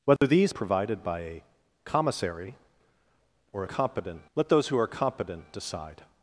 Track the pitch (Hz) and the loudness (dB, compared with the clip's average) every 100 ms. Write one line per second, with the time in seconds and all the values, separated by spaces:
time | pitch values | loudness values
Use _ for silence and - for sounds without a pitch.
0 | - 139 135 165 196 - 98 95 107 104 | 6 6 6 6 4 0 0 0 0 -4
1 | 87 85 82 80 _ _ _ _ - 151 | -4 -6 -8 -12 _ _ _ _ -4 0
2 | 156 - 90 82 95 131 _ _ _ _ | 0 -2 -6 -6 -12 -16 _ _ _ _
3 | _ _ _ _ _ 101 92 - 135 - | _ _ _ _ _ -8 -4 -2 -2 -2
4 | 90 82 - - 156 156 - 131 110 - | -8 -14 -6 -4 4 4 4 0 0 0
5 | 135 - 92 85 - 101 - 90 78 76 | -2 -2 -8 -8 -12 -12 -10 -10 -12 -18
6 | - _ | -20 _